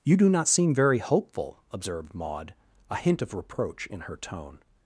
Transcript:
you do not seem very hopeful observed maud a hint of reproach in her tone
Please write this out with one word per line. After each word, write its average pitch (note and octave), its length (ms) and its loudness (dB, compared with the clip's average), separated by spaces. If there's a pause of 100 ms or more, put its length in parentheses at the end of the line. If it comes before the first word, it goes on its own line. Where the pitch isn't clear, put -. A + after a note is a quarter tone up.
you F3 140 6
do G3 120 6
not F3 180 2
seem F3 260 4
very C3+ 240 4
hopeful - 720 -2
observed E2+ 440 -8
maud D#2 400 -8 (340)
a - 60 -4
hint - 260 0
of - 120 -6
reproach - 540 -6
in F#2 140 -12
her D#2+ 160 -10
tone D2 420 -12 (260)